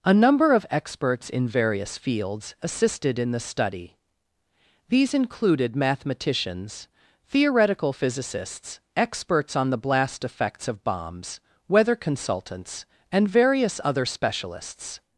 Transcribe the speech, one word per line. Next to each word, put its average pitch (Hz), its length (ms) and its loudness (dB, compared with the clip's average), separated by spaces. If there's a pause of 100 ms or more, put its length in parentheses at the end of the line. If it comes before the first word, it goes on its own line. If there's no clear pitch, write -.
A 190 120 6
number 277 360 6
of 233 200 4
experts - 580 -2
in 127 180 0
various 110 480 0
fields 107 680 -6
assisted 151 560 -2
in 123 100 -2
the 120 100 -2
study. 95 580 -6 (920)
These 262 240 2
included 165 640 2
mathematicians, 131 1120 -2 (400)
theoretical 226 680 2
physicists, - 880 -6 (160)
experts 175 600 -2
on 131 140 0
the 123 60 0
blast 131 460 0
effects - 460 -4
of 107 160 -10
bombs, 87 560 -6 (260)
weather 220 300 4
consultants, - 880 -6 (260)
and 202 160 2
various 240 560 2
other 135 220 0
specialists. - 960 -6 (160)